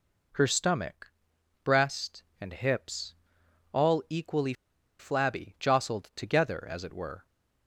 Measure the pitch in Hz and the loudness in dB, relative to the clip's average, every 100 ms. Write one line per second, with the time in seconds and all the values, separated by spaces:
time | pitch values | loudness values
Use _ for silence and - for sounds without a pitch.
0 | _ _ _ - 135 - 180 156 80 - | _ _ _ 0 2 2 0 -2 -6 -12
1 | - _ _ _ _ _ - 135 139 - | -20 _ _ _ _ _ 2 4 4 -2
2 | - - _ _ 95 87 127 123 - - | -10 -12 _ _ -12 -2 0 0 -2 -12
3 | - _ _ _ _ _ _ 135 156 160 | -12 _ _ _ _ _ _ 2 4 2
4 | - 160 - 151 135 123 _ _ _ _ | 0 -6 -2 -2 -2 -6 _ _ _ _
5 | - 139 135 120 - _ 139 131 - 110 | -4 0 0 -2 -12 _ 4 4 2 -6
6 | - - 101 147 156 92 - 90 90 92 | -6 -12 0 2 2 -4 -8 -8 -8 -8
7 | 82 - _ _ _ _ | -8 -10 _ _ _ _